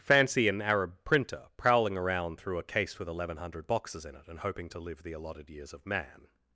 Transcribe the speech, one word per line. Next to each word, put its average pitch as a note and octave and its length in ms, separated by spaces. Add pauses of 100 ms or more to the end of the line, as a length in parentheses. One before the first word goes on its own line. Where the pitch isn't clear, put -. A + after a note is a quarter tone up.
Fancy C3+ 460
an G2+ 160
Arab G2 320 (100)
printer - 380 (140)
prowling A#2 380
around F2+ 440
through F#2 180
a E2 60
case - 340
with F2+ 100
eleven E2+ 300
hundred E2 300
boxes G#2 360
in D#2 120
it - 120
and E2+ 120
hoping F#2 280
to F2 120
live E2+ 240
the E2+ 80
allotted D#2 360
years D2 260
of D2+ 120
man! F#2+ 420 (280)